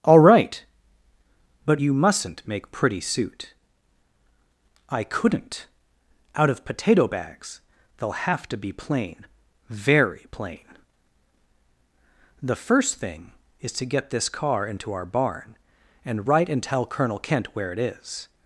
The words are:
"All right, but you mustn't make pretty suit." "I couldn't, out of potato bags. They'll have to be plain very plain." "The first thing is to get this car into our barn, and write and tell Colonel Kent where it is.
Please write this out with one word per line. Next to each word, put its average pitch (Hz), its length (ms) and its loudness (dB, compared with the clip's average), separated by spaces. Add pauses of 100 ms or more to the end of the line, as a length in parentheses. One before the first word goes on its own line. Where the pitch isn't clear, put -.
"All 160 160 10
right, 180 460 6 (1000)
but 147 160 2
you 143 140 0
mustn't 147 540 0
make 104 240 -8
pretty 104 300 -2
suit." - 540 -6 (1300)
"I 117 140 -4
couldn't, - 640 -4 (680)
out 151 140 4
of - 160 -2
potato 160 440 2
bags. 85 520 -10 (380)
They'll 107 140 -6
have - 360 -4
to 117 80 -6
be 101 140 -8
plain - 560 -6 (420)
very 110 640 2
plain." 95 340 -12 (1800)
"The 127 160 -2
first - 380 0
thing 87 380 -12 (280)
is - 120 -10
to - 120 -6
get 127 260 -4
this 120 180 -4
car 117 380 -2
into 104 260 -8
our 90 120 -6
barn, 113 520 -4 (480)
and 110 240 -4
write 160 220 2
and 139 140 -2
tell 127 220 -2
Colonel 113 340 -2
Kent - 360 -4
where 95 180 -6
it 95 60 -8
is. - 500 -8 (160)